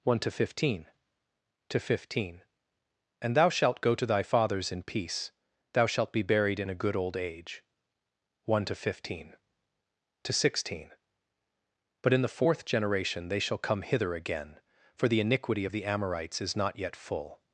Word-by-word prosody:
One 125 -1 +4
to - - -1
fifteen 110 - -1 0.8
to - - +1
fifteen 85 0 -3 0.8
And 120 0 -1
thou 165 +4 +8
shalt 125 -6 +2
go 120 - +5
to 125 +1 -1
thy 100 -3 +3
fathers 105 -6 +2
in 90 -1 -6
peace; 90 -2 -4 0.4
thou 120 -2 +6
shalt 115 0 0
be 110 - +1
buried 105 0 +3
in 95 -1 -3
a 95 - -8
good 105 -1 0
old 90 -1 -2
age. 85 -2 -7 0.8
One 110 -2 +2
to - - -3
fifteen - - -6 0.9
to - - -3
sixteen - - +1 1.1
But 130 - +5
in 130 0 +5
the 125 - -2
fourth 165 -2 +3
generation 100 -6 0
they 100 +3 -1
shall 100 - 0
come - - -1
hither 85 - 0
again: 75 -3 -6 0.4
for - - +3
the 115 -2 +3
iniquity 110 -2 +1
of 95 - -3
the 105 -1 -4
Amorites 95 -5 -2
is - - -2
not - - -1
yet - - -5
full. - - -8
100 Hz, 165 wpm, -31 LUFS, 90-115 Hz, 1.1 s, thou